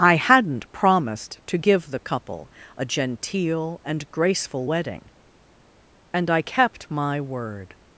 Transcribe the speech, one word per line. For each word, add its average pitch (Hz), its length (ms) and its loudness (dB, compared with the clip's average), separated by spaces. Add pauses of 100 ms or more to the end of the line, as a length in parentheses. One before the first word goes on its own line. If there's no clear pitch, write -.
I 175 120 8
hadn't 165 560 4
promised 165 720 0
to 180 140 -4
give 175 340 2
the 131 80 -6
couple - 500 -6 (280)
a 131 80 -4
genteel 160 960 -4
and 151 300 -6
graceful 160 560 -2
wedding, 151 440 -6 (1000)
and 175 180 -2
I 165 120 2
kept - 500 -2
my 143 320 -2
word. 113 540 -8 (220)